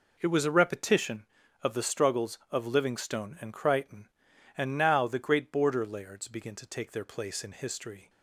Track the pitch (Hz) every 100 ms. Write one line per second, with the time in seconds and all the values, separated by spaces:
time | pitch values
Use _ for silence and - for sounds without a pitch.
0 | _ _ 175 165 147 160 170 - - 208
1 | - 110 - _ _ _ 131 117 110 -
2 | 143 120 113 - _ 135 117 135 135 117
3 | - 113 104 143 113 - 151 139 - 104
4 | 104 _ _ _ - - 135 139 160 147
5 | 120 127 - 147 127 147 143 127 110 104
6 | 95 101 - 113 113 104 113 - 110 110
7 | 98 - 101 - 104 98 127 - 120 98
8 | _ _